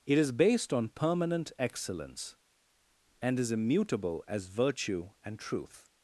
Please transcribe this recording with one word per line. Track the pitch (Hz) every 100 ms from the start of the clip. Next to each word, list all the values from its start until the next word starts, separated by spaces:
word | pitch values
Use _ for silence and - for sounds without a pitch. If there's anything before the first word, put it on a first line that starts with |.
It | - 143
is | 147
based | 120 185 240 -
on | 131 113
permanent | - 156 175 170 170 156 -
excellence, | 123 - - 90 69 64 - - _ _ _ _ _ _ _ _
and | 123 127
is | 120
immutable | 110 113 170 214 110 92 82 -
as | 104 92
virtue | 101 135 135 - 92 92 _ 107
and | 107
truth. | - 113 - - - _